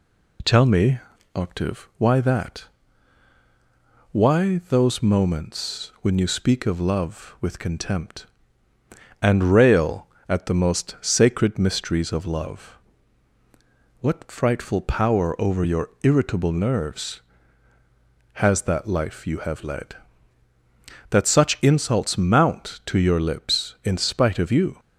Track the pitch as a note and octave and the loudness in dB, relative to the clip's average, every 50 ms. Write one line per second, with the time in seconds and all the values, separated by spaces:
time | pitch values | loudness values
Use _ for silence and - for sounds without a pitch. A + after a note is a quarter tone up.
0 | _ _ _ _ _ _ _ - - - A#2 A#2 C3+ B2+ G#2 F2 F#2+ B2+ C3 B2 | _ _ _ _ _ _ _ -8 -2 2 4 4 4 6 4 4 4 2 0 -2
1 | - _ _ _ _ _ _ - F2+ - _ - E2 D#2 - - - _ _ _ | -6 _ _ _ _ _ _ -8 -8 -6 _ -6 -6 -6 -6 -10 -18 _ _ _
2 | A2+ A2+ B2+ C3+ A#2+ B2+ C3 A2 - - _ - - _ _ _ _ _ _ _ | 2 2 2 2 2 0 -2 -2 -4 -8 _ -20 -20 _ _ _ _ _ _ _
3 | _ _ _ _ _ _ _ _ _ _ _ _ _ _ _ _ _ _ _ _ | _ _ _ _ _ _ _ _ _ _ _ _ _ _ _ _ _ _ _ _
4 | _ _ - G#2+ G#2 C3 D3+ E3+ F#3+ G3 F#3+ F3 - _ C3 B2+ B2+ B2+ - - | _ _ 0 2 2 4 4 2 0 0 -2 -4 -4 _ 0 2 2 2 0 0
5 | - G#2 G#2 G2 G2 F2+ E2+ D2+ D#2 - - - - - - - - - _ _ | 0 2 2 2 2 0 -2 -4 -8 -10 -12 -12 -10 -10 -12 -12 -16 -18 _ _
6 | - G2+ F#2 F#2+ F#2 F2 - - _ C3 B2+ B2+ - A2+ F2+ F2 F2 F2+ G2 G2 | -2 0 0 2 0 0 -4 -2 _ 0 0 0 0 -4 -2 0 -2 -2 0 -2
7 | F2 D#2+ - - - - - _ - F2 - - - F#2 E2 D#2 - - G#2 F2 | -4 -6 -8 -16 -20 -20 -12 _ -6 -6 -6 -6 -6 -6 -6 -6 -4 -4 -4 -4
8 | D#2 - - - - _ _ _ _ _ _ _ _ _ _ _ _ _ - - | -4 -8 -16 -20 -20 _ _ _ _ _ _ _ _ _ _ _ _ _ -20 -20
9 | - - - _ - G#2 G2+ G2 F#2 F2+ F#2+ A2 B2+ B2+ A2 F2 D#2 - - - | -20 -20 -8 _ 2 2 4 4 4 6 6 6 8 8 6 4 4 0 -4 -8
10 | - _ _ _ _ - F#2 F2+ - - F2+ F2+ F2+ F2 F2 - - - - - | -14 _ _ _ _ -4 -4 -4 -2 -2 0 2 2 0 0 -2 -6 -10 -18 -10
11 | - - - - A2+ B2+ - - A#2 G#2+ - - F#2+ F#2+ - - - - E2+ E2 | -6 -4 2 4 4 4 4 2 -2 -2 0 0 -2 0 -2 -4 -6 -2 -2 -2
12 | E2 - - D#2+ F2+ F2 D#2+ D#2 D#2+ - - - - - - _ _ _ _ _ | -2 -2 -4 -6 -4 -4 -6 -6 -6 -8 -12 -16 -18 -20 -20 _ _ _ _ _
13 | _ _ _ _ _ _ _ _ _ _ _ _ _ _ _ _ _ _ _ _ | _ _ _ _ _ _ _ _ _ _ _ _ _ _ _ _ _ _ _ _
14 | - C3 E3+ - - - - - - A#2+ A#2+ A#2 - - G#2 F#2 - - - - | -4 -4 -4 -4 -10 -20 -8 -2 0 0 0 -2 -4 -4 -4 -4 -2 -4 -2 0
15 | A2 A2+ A#2 G2+ F2 E2+ - - G#2 G2 F#2 F#2 F2 E2+ E2+ E2 D2 - _ _ | 0 2 2 2 0 -2 -2 -2 -2 -2 0 0 0 0 0 -2 -4 -6 _ _
16 | - C3+ D3 C#3+ - - - F2+ F2 E2+ E2 E2+ F#2+ B2 C3 G#2+ D2+ D2+ D2 - | 0 2 2 2 0 0 -4 -2 -2 0 0 0 -2 -2 -2 -4 -4 -6 -8 -10
17 | - - - - _ _ _ _ _ _ _ _ _ _ _ _ _ _ _ _ | -12 -12 -14 -16 _ _ _ _ _ _ _ _ _ _ _ _ _ _ _ _
18 | _ _ _ _ _ _ _ - G#2+ G2+ G2 F#2 - - E2+ D#2 - - F#2 E2 | _ _ _ _ _ _ _ 0 2 2 2 0 -2 -2 -4 -4 -2 -4 -4 -4
19 | D#2 E2+ - - - E2 D#2 - - E2 D#2 - - - C#2+ - - _ - - | -4 -6 -10 -10 -8 -8 -8 -6 -6 -8 -8 -8 -8 -10 -10 -10 -12 _ -20 -20
20 | - _ _ _ _ _ _ _ _ _ _ _ _ _ _ _ _ - - - | -20 _ _ _ _ _ _ _ _ _ _ _ _ _ _ _ _ -20 -20 -20
21 | _ - - G#2 - - - D3 D3+ - - - - C#3 D3+ D3 - - B2 G2+ | _ 0 0 0 2 4 4 4 2 2 0 0 2 2 2 2 0 -2 -2 -2
22 | - - - - F#2 F2 G#2+ C#3 E3 C#3+ - - - - - - _ - - G2 | -2 -4 -2 -2 0 2 4 4 4 2 0 -6 -14 -16 -16 -14 _ -2 0 2
23 | F2+ F2+ F2 E2 E2 D#2+ D2+ - _ - - - - - - _ _ G#2 F#2+ F2 | 2 2 2 0 0 -4 -6 -8 _ -4 -4 -4 -4 -10 -16 _ _ -4 -4 -2
24 | - - - - B2+ A#2 G2 - F2+ - A#2 D3+ F#3+ - - - _ _ _ | -4 -6 -2 0 0 0 0 -2 -2 0 0 0 0 -2 -6 -12 _ _ _